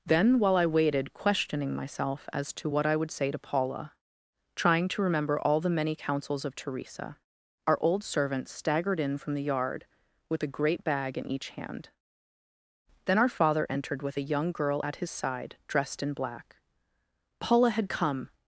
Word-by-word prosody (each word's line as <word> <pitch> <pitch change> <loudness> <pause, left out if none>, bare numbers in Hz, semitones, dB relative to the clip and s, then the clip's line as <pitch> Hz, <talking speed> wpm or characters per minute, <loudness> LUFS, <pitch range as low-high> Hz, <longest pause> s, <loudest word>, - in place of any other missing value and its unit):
Then 220 +11 +6
while 195 -3 +5
I 175 -2 +5
waited 155 -4 +2
questioning 150 -9 0
myself 135 0 -4
as 145 -1 -4
to 155 - -4
what 150 0 +1
I 155 0 +4
would 160 0 -1
say 140 -1 -1
to - - -5
Paula, 130 -1 -3 0.6
trying 170 +1 +4
to 200 - -1
remember 150 -5 +1
all 150 +1 +3
the 180 +2 0
many 155 -2 0
counsels 145 -1 -3
of 140 -1 -5
Teresa, 135 -3 -8 0.5
our - - +5
old 180 +6 +2
servant 140 -7 -1
staggered 165 +4 0
in 140 -2 0
from 145 +1 -6
the 145 -1 -2
yard 135 -3 -2 0.4
with 160 -1 -2
a 145 -2 -3
great 150 +4 +1
bag 140 -4 -1
in - - -5
each 135 0 -4
hand. - - -10 1.2
Then 190 0 +4
our 240 +3 +6
father 155 -7 +3
entered 140 +1 -4
with 140 0 -4
a 140 +2 -3
young 150 +4 +1
girl 145 -3 0
at 145 0 -4
his 175 - -5
side 130 -1 -5
dressed 140 -2 -1
in 145 +1 -1
black. - - -7 0.8
Paula 235 0 +6
had 220 -3 -1
come! 135 -7 -1
150 Hz, 180 wpm, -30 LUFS, 140-170 Hz, 1.2 s, Then